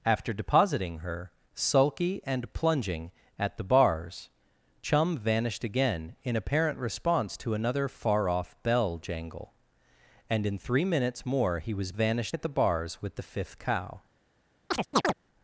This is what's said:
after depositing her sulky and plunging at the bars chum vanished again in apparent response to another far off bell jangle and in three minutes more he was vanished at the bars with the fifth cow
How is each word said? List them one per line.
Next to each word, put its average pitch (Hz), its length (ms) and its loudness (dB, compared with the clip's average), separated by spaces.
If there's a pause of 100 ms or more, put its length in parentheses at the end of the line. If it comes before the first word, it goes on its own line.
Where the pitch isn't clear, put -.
after 113 280 2
depositing 101 640 2
her 87 320 -8 (220)
sulky 147 680 2
and 127 300 -4
plunging 98 580 0 (260)
at 101 200 -2
the 104 60 -6
bars 92 680 2 (520)
chum 156 360 2
vanished 110 460 0
again 104 600 -2
in 120 120 -2
apparent 147 440 0
response 127 580 -2
to 113 160 -2
another 123 340 0
far 104 420 0
off 90 340 -2
bell 117 340 2
jangle 82 560 -8 (760)
and 110 160 0
in 101 120 0
three 131 280 0
minutes 131 400 0
more 113 340 2
he 107 140 -4
was 95 180 -2
vanished 110 460 0
at 156 80 -6
the 156 80 -4
bars 90 520 0
with 101 140 -6
the 98 80 -8
fifth - 340 -6
cow 92 440 -4 (1400)